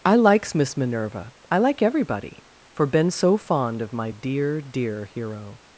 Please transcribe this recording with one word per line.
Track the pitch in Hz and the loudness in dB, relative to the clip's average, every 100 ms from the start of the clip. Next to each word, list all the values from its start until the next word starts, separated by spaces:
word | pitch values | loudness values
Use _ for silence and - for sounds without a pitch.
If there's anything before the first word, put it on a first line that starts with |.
I | 180 | 4
likes | 233 214 208 - | 6 6 4 2
Miss | 160 139 | -2 0
Minerva, | - 127 117 107 101 107 _ - | -2 -2 -2 -4 -8 -14 _ -2
I | 180 | 0
like | 254 285 | 2 2
everybody, | 214 294 240 104 - - _ _ _ | 0 0 -2 -6 -8 -16 _ _ _
for | - 143 | -2 2
been | 156 170 | 2 2
so | - 180 208 | 2 2 2
fond | - 156 120 113 | 0 0 0 -4
of | 110 | -6
my | 120 113 | -6 -6
dear, | 107 131 139 143 156 | -6 -6 -2 -2 -4
dear | 139 131 120 104 | -6 -4 -4 -6
hero. | 101 - 113 107 104 104 _ | -10 -8 -8 -10 -14 -18 _